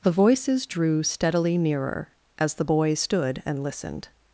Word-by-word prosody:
The 185 - +4
voices 260 - +3
drew 160 -5 0
steadily 170 +2 +1
nearer, 145 -5 -2 0.3
as 155 -1 0
the 165 - -2
boys 155 -1 +2
stood 135 -8 -1
and 140 -2 -4
listened. 145 -1 -8
160 Hz, 150 wpm, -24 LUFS, 155-180 Hz, 0.3 s, The